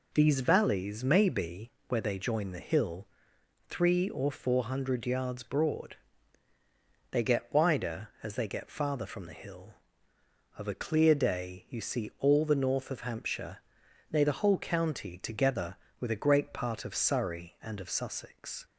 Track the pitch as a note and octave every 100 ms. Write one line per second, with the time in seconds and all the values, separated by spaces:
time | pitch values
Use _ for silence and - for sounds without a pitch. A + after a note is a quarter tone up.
0 | _ - D3+ C3+ B2+ F#3+ F#3+ G2 G2+ G#2+
1 | B2+ E3+ G#3 A2 E2+ F2 A2+ _ _ A#2
2 | G#2+ G2 A#2+ A2 G2 F2+ - D#3 G2 E2+
3 | - _ _ _ _ _ _ - F3 F3+
4 | F#3 C#3 C#3 - - B2+ A2+ C3+ C3 B2+
5 | A#2+ B2+ B2+ B2 - C#3 D#3 A2+ - -
6 | _ _ _ _ _ _ _ _ _ _
7 | _ C3 A2+ A#2+ - D3 F3 C#3+ F2+ E2
8 | G#2+ _ A2+ G#2 A2 - - - C#3+ C#3
9 | G2 A2+ E2+ D#2+ G2+ F#2 G2+ - _ _
10 | _ _ _ _ _ - G#2 F#2+ - D#3
11 | D#3+ D3 B2 F#2 F#2 F#2 _ A#2 - A#2+
12 | G#2+ _ C#3 D3 D3+ C#3+ C3 C3 - B2
13 | B2 A2+ - - E2+ F#2 _ _ _ _
14 | _ D3+ D3 C3+ G#3 G3 - E3 E3 C#3+
15 | F#2+ F2 - G#2+ C3+ B2 F2 - _ _
16 | A#2 A2 C#3+ C#3+ - - B2 A2 G#2+ -
17 | - C3+ G2 E2+ F2 _ A2 G#2 F#2 -
18 | B2 - - _ - - -